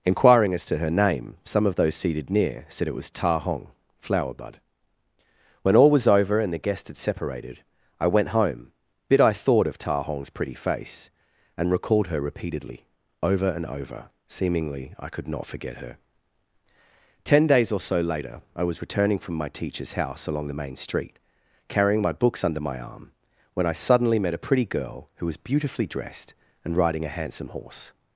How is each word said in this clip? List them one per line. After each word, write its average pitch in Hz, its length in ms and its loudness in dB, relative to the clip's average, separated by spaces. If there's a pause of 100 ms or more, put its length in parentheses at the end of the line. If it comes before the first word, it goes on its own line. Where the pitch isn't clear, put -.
Inquiring 110 500 6
as 85 120 -4
to 80 140 -2
her 80 100 0
name, 78 540 2
some 107 240 0
of 95 80 0
those 80 180 2
seated 78 380 -2
near 78 380 0
said - 180 -4
it 69 80 -4
was 65 160 -10
Ta 85 260 0
hong 78 300 -4 (320)
(Flower 78 340 -4
bud). 60 260 -16 (1000)
"When 98 140 4
all 139 160 10
was 127 160 4
over 101 320 4
and 101 120 0
the 85 60 -4
guests 95 320 -4
had 78 80 -12
separated, 64 640 -6 (400)
I 85 80 2
went 95 220 2
home, 73 420 0 (380)
bit 135 120 6
I 117 100 8
thought 107 360 2
of 71 100 -6
Ta 76 240 -2
hong's 71 300 -6
pretty 67 240 -6
face, - 560 -6 (440)
and 87 160 0
recalled 101 360 2
her 82 120 -2
repeatedly, 71 680 -8 (340)
over 95 260 2
and 82 200 -2
over; 64 420 -10 (180)
seemingly 78 720 -2
I 76 100 -12
could 71 180 -8
not 76 180 -6
forget 62 320 -10
her. 64 220 -14 (1200)
Ten 151 220 6
days 127 260 4
or 101 80 -2
so 87 220 0
later 78 400 -4 (140)
I 87 80 -2
was 87 180 -2
returning 101 380 0
from 87 160 -6
my 76 140 -2
teacher's - 440 -6
house 71 320 -4
along 76 220 -4
the 71 80 -6
main 69 200 -8
street, - 440 -6 (480)
carrying 104 340 2
my 87 120 0
books 117 300 2
under 82 160 0
my 71 200 -4
arm, 55 320 -14 (420)
when 87 140 2
I 82 60 0
suddenly 117 440 4
met 92 160 0
a - 140 -8
pretty 131 180 2
girl, 65 520 -6
who 85 100 -2
was 82 100 -4
beautifully 135 480 -2
dressed - 480 -8 (320)
and 82 100 -4
riding 80 300 2
a 78 120 -8
handsome 78 320 -6
horse. - 440 -14 (220)